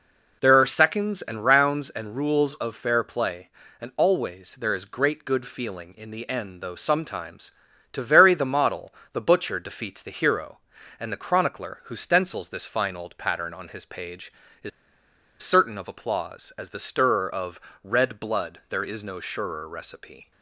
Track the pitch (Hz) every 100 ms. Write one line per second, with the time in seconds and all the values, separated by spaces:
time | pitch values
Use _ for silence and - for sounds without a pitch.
0 | _ _ _ _ 135 131 131 - 156 208
1 | 208 202 - 113 113 139 143 147 139 117
2 | 107 117 147 151 143 143 117 110 120 120
3 | 113 123 104 87 87 _ - _ 127 -
4 | 180 180 104 92 92 - 113 95 98 -
5 | 143 151 - 131 123 - 117 92 87 104
6 | 110 110 113 127 101 90 92 87 - 151
7 | 156 95 82 - - _ _ _ _ -
8 | 117 156 185 165 135 139 131 87 92 -
9 | - 127 104 175 - 95 98 - 107 -
10 | - - 156 98 76 - _ - - -
11 | 113 104 - 180 156 - 90 - - 113
12 | - 175 185 104 87 92 - 113 98 90
13 | 87 - 101 87 85 85 90 98 - -
14 | 87 90 - _ - _ 104 _ _ _
15 | _ _ _ _ - 185 123 104 92 -
16 | 120 98 85 - - - 95 101 - -
17 | 131 107 95 95 90 85 - - 98 120
18 | 127 107 107 107 85 87 _ 98 98 107
19 | 104 92 - - 98 78 78 82 - -
20 | - 67 - _